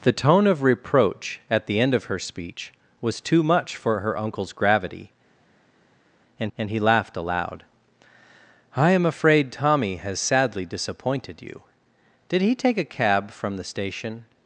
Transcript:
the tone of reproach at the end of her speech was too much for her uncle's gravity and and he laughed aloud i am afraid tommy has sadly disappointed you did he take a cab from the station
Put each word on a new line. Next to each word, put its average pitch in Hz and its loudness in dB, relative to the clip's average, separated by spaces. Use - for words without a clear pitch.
the 127 4
tone 175 4
of 160 0
reproach - 2
at 110 0
the 104 0
end 131 2
of 113 0
her 98 -4
speech - -12
was 113 -4
too 165 2
much 156 0
for 110 -2
her 98 -2
uncle's 107 -6
gravity 95 0
and 107 -6
and 107 -6
he 110 -4
laughed 107 2
aloud 87 -6
i 151 4
am 180 2
afraid 151 4
tommy 127 0
has 92 -6
sadly 127 0
disappointed 101 -8
you - -16
did 185 0
he 226 2
take 247 0
a 170 -2
cab 101 0
from 101 -6
the 90 -8
station 110 -8